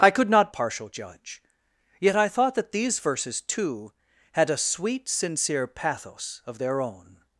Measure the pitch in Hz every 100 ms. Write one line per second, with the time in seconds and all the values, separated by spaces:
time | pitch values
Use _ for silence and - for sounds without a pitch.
0 | 196 196 214 214 202 - 117 - 107 -
1 | 95 85 - - _ _ _ _ _ _
2 | 190 202 208 240 262 254 - 208 247 -
3 | 151 131 127 - - - 185 113 107 _
4 | _ _ _ - 151 139 - - 202 262
5 | - - 175 156 - 147 123 - 160 -
6 | - - - - - 113 131 135 127 92
7 | 87 92 _